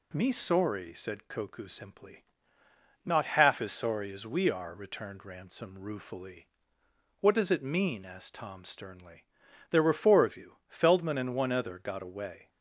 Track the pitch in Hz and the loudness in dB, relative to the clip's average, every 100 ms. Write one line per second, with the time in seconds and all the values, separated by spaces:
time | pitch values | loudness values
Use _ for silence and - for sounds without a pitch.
0 | _ 147 254 240 - 175 170 98 85 85 | _ -2 0 0 2 2 2 -2 -8 -8
1 | - 104 _ - 101 - 98 - 98 - | -8 -8 _ -6 -6 -8 -8 -8 -10 -18
2 | 98 78 _ _ _ _ _ _ _ _ | -20 -20 _ _ _ _ _ _ _ _
3 | - 165 - - 143 - 104 - 120 107 | 0 0 2 6 6 6 -2 -2 -2 -2
4 | 101 98 110 147 185 95 87 90 101 - | -4 -8 -6 0 0 0 -8 -12 -12 -10
5 | 101 98 98 92 92 - 101 95 98 104 | -10 -12 -14 -16 -14 -12 -12 -12 -10 -10
6 | - 95 95 90 _ _ _ _ _ _ | -10 -12 -12 -16 _ _ _ _ _ _
7 | _ _ 196 208 185 180 135 170 196 110 | _ _ 2 4 0 0 0 -2 -2 -4
8 | 92 92 - - 107 92 90 - 95 90 | -10 -12 -12 -12 -14 -12 -12 -12 -12 -14
9 | 87 71 _ _ _ - - 165 156 156 | -18 -20 _ _ _ -20 0 4 4 4
10 | 214 196 117 - - _ _ - 165 180 | 8 8 6 0 -20 _ _ 4 6 6
11 | 165 143 127 123 131 127 117 90 101 95 | 2 -4 -2 -2 0 0 -4 -8 -8 -8
12 | 92 98 98 82 _ _ | -8 -8 -8 -10 _ _